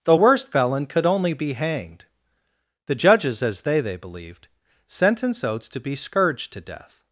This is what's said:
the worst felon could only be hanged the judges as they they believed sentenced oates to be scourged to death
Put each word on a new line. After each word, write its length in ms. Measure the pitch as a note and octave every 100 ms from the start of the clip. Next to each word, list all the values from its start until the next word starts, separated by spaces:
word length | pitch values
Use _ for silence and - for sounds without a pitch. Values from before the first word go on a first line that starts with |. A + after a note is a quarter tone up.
the 120 | -
worst 400 | E3 A3 C4 -
felon 340 | C#3+ B2+ C3+ C#3
could 200 | E3 E3
only 280 | F#3+ F3+
be 200 | D3 D3+
hanged 520 | A#2+ D#3+ D3+ E2+ E2 - _ _ _ _ _ _ _ -
the 80 |
judges 480 | C3 F3+ A3 D#3 G#2+
as 200 | A#2+ G2
they 180 | D3 D3+
they 160 | A2+ F2+
believed 520 | F#2 F2 E2+ E2+ _ _ _ _ _
sentenced 580 | - F#3 A3+ B3+ A#3
oates 240 | A#2+ A2 -
to 100 | C3+
be 160 | C#3 C#3
scourged 560 | - G3 F3+ A#2+ -
to 80 | G2+
death 440 | F2 E2+ - _ _